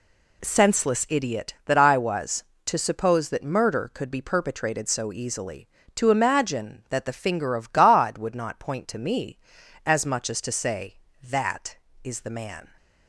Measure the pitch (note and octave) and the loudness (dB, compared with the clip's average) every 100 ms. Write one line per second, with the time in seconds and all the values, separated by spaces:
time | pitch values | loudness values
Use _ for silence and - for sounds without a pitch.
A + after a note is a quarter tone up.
0 | _ _ _ _ - - G3+ G3+ C#3+ B2 | _ _ _ _ 0 4 6 4 0 -2
1 | - D3+ B2+ A2+ - - - D3 C#3+ C3+ | -2 -2 -2 -6 -8 -14 2 6 6 6
2 | A#2 G2+ - - _ _ - E3+ - E3 | 2 -4 -4 -8 _ _ -6 -4 -4 0
3 | F#3 E3+ D3 C#3+ C#3 F#3+ A#3 C#3 A2+ - | 2 2 0 -6 -2 0 2 0 -6 -10
4 | C3 C3+ - F3+ D3 - A2 A2 G#2+ - | -8 -8 -4 -4 -4 -6 -6 -4 -4 -4
5 | A2 A2+ B2 A2+ F#2 C#2+ - _ - - | -4 -6 -8 -6 -8 -12 -18 _ -16 2
6 | A3+ G#3+ A#3 C#4 G#3 C3 G#2+ G#2+ _ C3+ | 4 6 4 2 0 -4 -8 -16 _ -4
7 | - - F#3 F3 C#3 A#2+ A#2 D3 F#3+ G#3+ | -4 -4 -2 -2 -2 -4 -2 6 8 8
8 | A#2 G#2+ A2+ B2 A#2 - - C3 - A2 | 4 -4 -8 -6 -10 -8 -8 -8 -8 -8
9 | C3 A#3+ B2+ - _ - - - - D#3 | -4 -4 -6 -14 _ -20 -20 -8 0 2
10 | D3 B2+ - A2+ - - B2 G2+ G2 - | 2 -4 -4 -6 -4 -4 -4 -4 -10 -16
11 | _ _ B2+ C3+ G2+ F2+ - - _ - | _ _ -6 -2 -2 -4 -12 -18 _ -12
12 | C3 A#2 A2+ A#2 A2 E2 - _ _ _ | -10 -8 -8 -10 -10 -14 -18 _ _ _